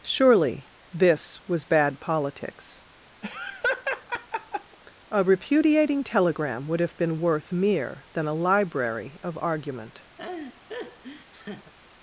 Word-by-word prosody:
Surely, 260 -3 +4 0.2
this 170 -2 +2
was 170 -4 -2
bad 145 -3 +3
politics. 150 -4 -5 2.3
A 205 -2 +3
repudiating 295 - +3
telegram 155 - 0
would 165 +1 -1
have 170 -1 -2
been 165 -2 -1
worth 165 0 -1
mere 190 +1 -1
than 160 -2 -3
a 150 - -2
library 165 - 0
of 175 -2 -7
argument. 145 -8 -6
170 Hz, 90 wpm, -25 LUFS, 150-195 Hz, 2.3 s, Surely